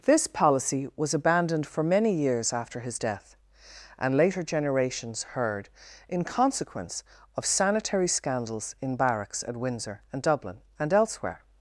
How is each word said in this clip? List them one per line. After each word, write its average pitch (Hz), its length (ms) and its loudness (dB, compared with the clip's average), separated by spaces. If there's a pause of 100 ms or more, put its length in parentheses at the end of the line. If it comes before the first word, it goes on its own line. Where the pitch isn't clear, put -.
This 302 220 6
policy 139 680 2
was 151 180 0
abandoned 165 540 2
for - 160 -2
many 202 280 2
years 135 420 0
after 120 260 -6
his 120 180 -8
death, - 400 -6 (640)
and 131 180 0
later 180 280 4
generations 135 800 -2
heard 107 440 -4 (400)
in 180 160 -2
consequence - 800 -2 (320)
of - 100 -4
sanitary 202 640 0
scandals 117 760 -4
in 131 140 -4
barracks 120 500 -2
at 120 120 -6
Windsor 117 440 -6 (120)
and 139 80 -6
Dublin 127 400 0 (180)
and 151 140 -2
elsewhere. 202 480 0 (200)